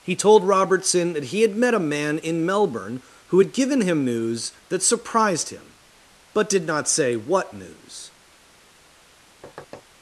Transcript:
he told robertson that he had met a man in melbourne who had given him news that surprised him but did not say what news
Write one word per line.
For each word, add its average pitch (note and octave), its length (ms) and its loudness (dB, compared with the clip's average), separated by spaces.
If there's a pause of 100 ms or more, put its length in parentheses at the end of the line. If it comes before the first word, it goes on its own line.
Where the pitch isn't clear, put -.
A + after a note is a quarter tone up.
he F#3 120 -4
told G#3 280 6
robertson F#3 680 2
that D3 120 -6
he F3 160 -2
had G#3+ 140 2
met A#3+ 180 2
a A3 60 2
man D3 380 -2
in E3 280 -2
melbourne C3 560 -2 (260)
who E3+ 120 4
had F#3 160 4
given C4 280 0
him E3+ 220 0
news A#2 480 -2 (180)
that F#3 140 -2
surprised A3 680 0
him - 240 -18 (600)
but G#3+ 160 0
did F#3 160 0
not D3+ 220 -2
say B2+ 280 0
what C3+ 400 -2
news - 580 -18 (1900)